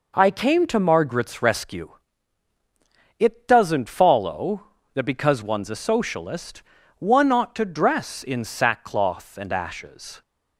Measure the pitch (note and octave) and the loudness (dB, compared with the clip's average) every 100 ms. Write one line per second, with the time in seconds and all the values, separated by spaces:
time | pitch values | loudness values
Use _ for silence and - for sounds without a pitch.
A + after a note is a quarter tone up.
0 | _ - G3 - A#3+ E4+ E4 A3 F3+ D#3+ | _ 2 2 2 0 2 2 0 4 2
1 | D3 A#2+ A#2 - A#2 G#2+ - F2+ D#2 _ | 2 -2 -4 0 0 0 -8 -12 -12 _
2 | _ _ _ _ _ _ _ _ _ _ | _ _ _ _ _ _ _ _ _ _
3 | _ _ A3+ _ - B3 F#3 D#3 A2+ - | _ _ 0 _ 4 4 6 -2 -4 4
4 | F3+ B2+ F#2 D#2 C#3+ G#3 _ _ _ C#3 | 6 6 2 -6 -6 -6 _ _ _ -6
5 | B2 B2+ D3 C3 G#2+ G#2+ G2 A2 - A3+ | -4 0 0 0 -2 -4 -4 -6 -2 -2
6 | - F#2 E2+ E3 - - _ _ _ _ | -2 -8 -10 -12 -12 -20 _ _ _ _
7 | F#3 B3+ C#4+ B3 A3+ - G#3+ D3+ G#3 D4+ | 2 2 4 0 -2 -6 -6 0 0 0
8 | - - - B2 A2 - A#2+ A2 - G#2+ | -8 -14 -8 -6 -6 0 0 0 -4 0
9 | G2 F2 - - G2 F#2+ E2+ - D2 - | 0 -2 -14 -14 -6 -6 -6 -12 -18 -20
10 | - - _ _ _ | -20 -20 _ _ _